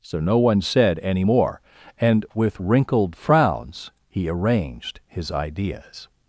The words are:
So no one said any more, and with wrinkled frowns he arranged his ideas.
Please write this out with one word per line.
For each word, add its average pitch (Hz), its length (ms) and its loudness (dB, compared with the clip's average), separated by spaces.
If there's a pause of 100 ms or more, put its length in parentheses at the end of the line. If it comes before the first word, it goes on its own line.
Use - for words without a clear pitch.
So - 180 -8
no 92 180 0
one 117 240 4
said 95 380 2
any 92 240 -2
more, 107 400 2 (380)
and 113 340 2
with 110 260 -2
wrinkled 107 580 0
frowns 90 760 0 (180)
he 90 200 -4
arranged 87 800 -4
his 82 240 -10
ideas. 80 800 -8 (200)